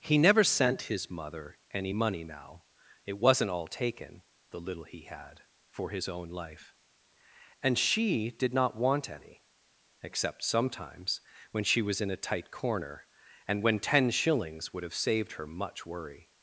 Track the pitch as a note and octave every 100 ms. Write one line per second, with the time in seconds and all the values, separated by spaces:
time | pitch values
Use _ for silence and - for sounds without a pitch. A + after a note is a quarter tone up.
0 | - D3+ E3+ G#3 G3 - B2+ C3 - G2+
1 | - F2 D2+ D#2+ D2 - _ G2 F#2+ G#2
2 | A2+ F2+ D#2+ D2+ C2+ D#2+ _ _ - -
3 | - G2 A#2+ C3+ G#2+ F2 E2 - A#2+ -
4 | D2 F2 _ _ _ F2 F2 E2 D#2+ E2+
5 | D2+ D2+ C#2+ - _ _ _ - F2 G2
6 | F2 F2+ E2+ F2 D#2+ D#2 - _ _ _
7 | _ _ _ - - _ C3+ A#2+ - -
8 | A3+ C3 A2+ - B2+ B2+ B2+ A2 B2+ C#3+
9 | - D2+ - - _ _ _ _ _ _
10 | E2 - E2 - - A2+ B2+ - D2 D2+
11 | F2+ - - - - A2+ G#2 A#2+ G#2 G2
12 | G2+ F#2+ - F#2+ - - B2 G#2 D2 D2
13 | - _ - - - G2+ A2 G#2+ - C#3+
14 | B2+ - D#3+ C#3+ E2 D#2+ - F#2 F2 -
15 | - A2 G#2 - D2+ E2+ G2 - E2 F2
16 | D#2 C#2+ F2 _